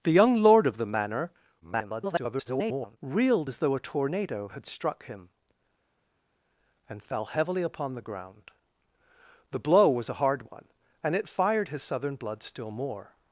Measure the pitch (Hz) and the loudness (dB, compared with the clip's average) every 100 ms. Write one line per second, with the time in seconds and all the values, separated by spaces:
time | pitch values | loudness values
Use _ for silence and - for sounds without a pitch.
0 | 170 165 233 233 214 220 156 110 107 107 | 6 6 8 8 8 8 6 0 -2 -2
1 | 104 113 170 _ _ _ 82 110 104 110 | -2 -2 -6 _ _ _ -6 -6 -4 -6
2 | 190 165 120 127 - 131 220 139 110 - | -4 -4 -2 -6 -4 -2 -2 -4 -8 -12
3 | 135 165 254 220 143 123 147 135 - 147 | -4 0 2 2 0 -2 0 0 -2 -4
4 | 139 180 202 107 101 - - - 160 - | -2 -2 -4 -6 -8 -12 -14 -4 -4 -4
5 | - 104 87 _ _ _ _ _ _ _ | -14 -16 -16 _ _ _ _ _ _ _
6 | _ _ _ _ _ _ _ _ _ 101 | _ _ _ _ _ _ _ _ _ -14
7 | - 120 107 156 160 185 170 - 139 123 | -6 -6 -4 -2 -2 -2 -4 -4 -6 -6
8 | 110 98 92 - - _ _ _ _ _ | -8 -10 -10 -18 -20 _ _ _ _ _
9 | _ _ - - _ 131 147 185 185 120 | _ _ -20 -20 _ -6 4 6 6 4
10 | 117 113 139 139 113 - - _ _ _ | -2 0 0 0 -6 -20 -20 _ _ _
11 | 151 180 - - 190 220 190 139 - 131 | -2 -2 -4 0 0 0 -2 -8 -4 -4
12 | 139 135 107 110 - - 110 110 135 101 | -4 -4 -6 -8 -10 -10 -8 -6 -6 -8
13 | 98 _ _ | -12 _ _